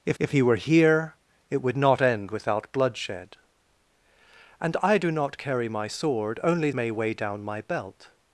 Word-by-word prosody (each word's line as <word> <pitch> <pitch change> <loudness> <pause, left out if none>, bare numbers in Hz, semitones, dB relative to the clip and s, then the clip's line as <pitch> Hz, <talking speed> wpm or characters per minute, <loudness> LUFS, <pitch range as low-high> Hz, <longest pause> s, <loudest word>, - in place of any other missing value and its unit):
If 155 - -1
if 150 - -1
he 140 -2 +4
were 120 -2 +5
here 160 +2 +4 0.3
it 140 - -2
would 125 0 -1
not 135 -1 +4
end 115 -7 +2
without 110 0 -4
bloodshed." 105 -8 -3 1.2
"And 165 0 -1
I 210 +3 +5
do 175 -3 -1
not 150 -3 -3
carry 125 -4 -3
my 105 -1 -5
sword 110 -5 -3
only 165 -3 +2
may 120 -2 -2
weigh 110 0 -2
down 105 -2 -6
my 105 +1 -7
belt." - - -8
130 Hz, 175 wpm, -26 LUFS, 110-155 Hz, 1.2 s, were